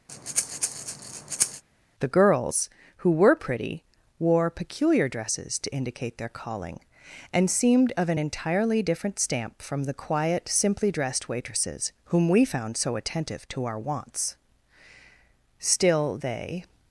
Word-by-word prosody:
The 135 - -1
girls, 195 +8 +4 0.3
who 180 - +3
were 195 - +7
pretty, - - -6 0.4
wore 165 0 +3
peculiar 255 - +1
dresses 115 -2 -3
to - - -6
indicate 125 -3 -6
their 115 - -7
calling, 110 -8 -10 0.5
and 180 +1 +3
seemed 250 +2 +5
of 175 0 0
an 165 -2 +1
entirely 190 +9 0
different 195 +4 -3
stamp 115 -3 -2
from 140 0 -5
the 140 0 -5
quiet, 160 +5 -2
simply 205 0 +3
dressed 140 -8 -2
waitresses 120 +1 -2
whom 170 -1 +3
we 210 +9 +7
found 115 - -5
so 120 - 0
attentive 155 +8 -6
to 130 -2 -5
our 110 -2 -5
wants. 140 +2 -4 1.2
Still 155 -6 +3
they 140 +7 -7
160 Hz, 125 wpm, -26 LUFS, 125-185 Hz, 1.2 s, were